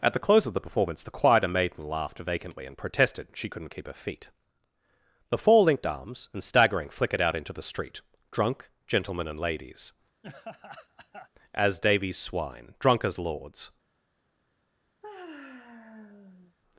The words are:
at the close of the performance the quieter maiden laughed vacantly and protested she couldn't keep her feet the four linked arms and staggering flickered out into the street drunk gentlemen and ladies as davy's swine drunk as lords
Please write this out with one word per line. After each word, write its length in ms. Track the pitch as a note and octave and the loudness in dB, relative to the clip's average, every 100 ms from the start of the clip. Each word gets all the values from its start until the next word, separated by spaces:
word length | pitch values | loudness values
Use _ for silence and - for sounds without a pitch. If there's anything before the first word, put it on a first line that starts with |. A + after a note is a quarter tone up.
at 100 | - | 2
the 60 | - | 2
close 280 | - G#3+ C3 | 6 6 6
of 60 | |
the 80 | E2+ | -4
performance 420 | - - F2+ D#2 | -2 0 0 -2
the 80 | - | -8
quieter 360 | - C#3 A#2 F#2 | 2 6 6 6
maiden 380 | F#2 F2+ - | 2 0 -2
laughed 320 | D2+ D#2 D#2 - | -4 -4 -4 -6
vacantly 480 | F2 F2 F2+ - | -4 -4 -6 -12
and 120 | C2+ C2+ | -14 -10
protested 500 | G2 - B2+ - F2 | -6 2 2 2 -14
she 160 | - G#2 | -10 -10
couldn't 240 | - D#2 | -10 -12
keep 140 | - D2+ | -12 -12
her 60 | |
feet 360 | - - D#2 - _ _ _ _ _ _ _ _ _ _ | -10 -10 -10 -18 _ _ _ _ _ _ _ _ _ _
the 80 | A#2 | 2
four 260 | - A3+ | 8 8
linked 220 | F3 C#3 | 8 4
arms 440 | E2+ C#2+ D2 B2+ - | -2 -4 -10 -12 -10
and 100 | G2+ | -8
staggering 460 | - B2+ A2+ F#2 D2 | 2 6 6 4 -4
flickered 320 | - A#2 F#2+ | -4 -2 2
out 140 | E2+ | 2
into 180 | D#2+ D2 | 0 -6
the 80 | D#2+ | -6
street 400 | - - C2+ - _ _ _ | -6 -4 -8 -10 _ _ _
drunk 380 | - G#2+ C3+ - _ - | 0 0 0 -12 _ -2
gentlemen 400 | G#2+ F#2 F2 D#2 | -2 0 -6 -6
and 120 | D#2 | -4
ladies 520 | E2+ D#2 C2 - - _ _ _ - - A3+ - G#3 - - - - - - _ _ | -4 -4 -8 -14 -14 _ _ _ -20 -16 -18 -18 -18 -20 -20 -20 -20 -20 -20 _ _
as 260 | - G2+ F#2+ | -2 0 2
davy's 380 | G#2+ G2+ F#2+ F2 | 2 2 0 -2
swine 560 | - F2 D2 A#1+ A#1+ - | -2 -4 -6 -10 -20 -2
drunk 260 | C3+ A#2+ | 2 2
as 140 | G#2 F2+ | 0 -4
lords 540 | E2+ D2 D2+ - - _ _ _ _ _ _ _ _ _ _ _ _ _ G#4 G4 F4 D4 C4+ B3+ A#3+ A#3 A3 A3 G#3 G3+ G3 F#3 F3+ _ _ | -6 -6 -10 -10 -10 _ _ _ _ _ _ _ _ _ _ _ _ _ -20 -16 -16 -16 -16 -20 -20 -20 -20 -20 -20 -20 -20 -20 -20 _ _